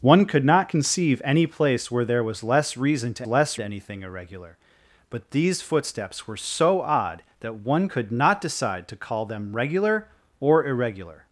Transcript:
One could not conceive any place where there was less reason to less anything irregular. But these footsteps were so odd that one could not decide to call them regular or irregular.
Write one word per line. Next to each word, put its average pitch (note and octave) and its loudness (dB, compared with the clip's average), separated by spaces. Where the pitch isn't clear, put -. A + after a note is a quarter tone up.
One E3+ 8
could C3+ 2
not E3+ 4
conceive D3+ 0
any D3+ 2
place C#3+ 0
where A#2+ 0
there A#2+ 0
was A2 -6
less C3+ 0
reason B2 -2
to B2+ -8
less C3+ 0
anything G2+ -10
irregular. F2+ -14
But - -10
these E3+ 0
footsteps - -4
were G#2+ -10
so - 0
odd G#2+ -2
that A2+ -10
one C#3+ 0
could A2+ -4
not D3 2
decide G2+ -4
to - -14
call A2 -6
them G#2 -8
regular G3 -2
or D3+ 4
irregular. G#2+ -4